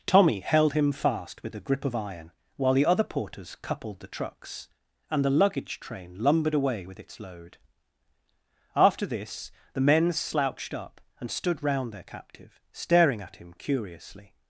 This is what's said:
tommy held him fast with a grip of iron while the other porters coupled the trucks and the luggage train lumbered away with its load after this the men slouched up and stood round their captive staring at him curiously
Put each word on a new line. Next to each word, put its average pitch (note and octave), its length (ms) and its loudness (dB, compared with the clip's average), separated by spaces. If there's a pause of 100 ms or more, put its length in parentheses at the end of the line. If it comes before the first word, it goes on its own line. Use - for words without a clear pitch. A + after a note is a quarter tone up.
tommy F3+ 360 6
held D#3 320 4
him D3 180 2
fast A2+ 520 -4
with - 120 -6
a G#2 60 -8
grip C3+ 240 -2
of B2 100 -2
iron F#2 360 -6 (260)
while C3 160 4
the C#3 120 4
other F3+ 180 4
porters G2+ 520 -6
coupled A2 440 -6
the - 80 -14
trucks - 600 -10 (420)
and C#3+ 140 0
the C3+ 60 2
luggage E3 500 0
train F2+ 400 -12
lumbered D3+ 340 2
away C3 320 0
with F#2 160 -12
its - 200 -16
load F2 380 -14 (1200)
after F3 300 4
this A2 460 -8 (220)
the C3+ 80 -2
men D#3+ 320 4
slouched - 600 -4
up A2 280 -10 (200)
and B2 100 -8
stood - 340 -4
round C3+ 280 0
their G2 100 -12
captive - 580 -16 (120)
staring D#3+ 480 4
at F2+ 160 -12
him F2 180 -16
curiously G2+ 840 -6 (140)